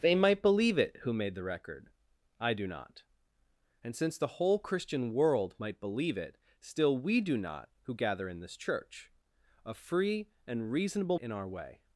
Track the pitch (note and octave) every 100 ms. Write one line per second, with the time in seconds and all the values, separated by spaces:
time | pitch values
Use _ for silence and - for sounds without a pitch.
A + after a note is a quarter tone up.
0 | E3+ F3+ G3 G3+ G#3 G3+ A#3 E3+ A2 -
1 | C3 A2+ G2+ F#2+ F#2 F2+ - C#2+ - _
2 | _ _ _ _ A#2 G#2+ G2 D#2 - -
3 | _ _ _ _ _ _ _ _ A#2+ A#2
4 | D#3+ - C#3 - F3+ G3+ - F#3 - D3
5 | B2 A#2 D#3+ B2+ F#2+ - G#2+ G2 G2+ G#2+
6 | E3 G2 D#2+ _ _ _ - - D3 C3
7 | D#3 A#3+ F#3+ B2 F2+ D2+ A1 _ - A#2
8 | A2 G2 F#2 F2 F2 - - C#3+ - -
9 | - _ _ _ _ _ A2 A2+ - F3
10 | G3+ G#3+ G#3+ _ - A#2 A2+ C#3 G3 G#3
11 | F3+ F3 A#2+ G#2 F#2+ F#2 C#2+ - _